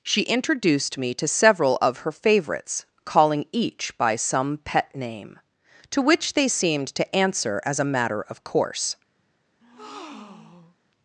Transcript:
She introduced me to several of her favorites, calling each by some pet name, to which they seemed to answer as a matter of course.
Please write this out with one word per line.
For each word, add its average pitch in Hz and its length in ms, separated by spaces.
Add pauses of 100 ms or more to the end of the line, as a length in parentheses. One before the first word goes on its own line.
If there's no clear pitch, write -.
She - 180
introduced 220 760
me 123 180
to 160 120
several 170 540
of 123 180
her 160 120
favorites, 175 760 (200)
calling 151 460
each - 460
by 113 180
some 139 480
pet - 320
name, 117 440 (520)
to 285 100
which 311 320
they 277 140
seemed 151 420
to - 260
answer 185 500
as 143 140
a 143 60
matter 117 360
of - 220
course. - 520 (2000)